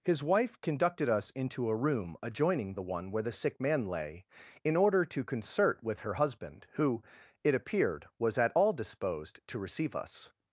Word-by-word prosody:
His 170 -6 +2
wife 220 - +3
conducted 170 0 +1
us 105 -2 +2
into 130 -2 -3
a 110 - +2
room 110 - -1
adjoining 115 - 0
the 100 - -6
one 90 0 -5
where 110 +1 0
the 120 +2 -3
sick - - -2
man 135 -2 +2
lay, 85 -1 -6 0.4
in 155 +1 +2
order 190 0 +6
to 140 -3 -4
concert 130 - +1
with 110 -1 -3
her - - -4
husband, 150 -3 -2
who, 130 -7 +1 0.4
it - - +5
appeared, - - 0
was 115 +1 0
at 115 -1 +4
all 210 +2 +6
disposed - - -6
to - - -5
receive - - -4
us. - - -7
130 Hz, 185 wpm, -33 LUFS, 110-170 Hz, 0.4 s, order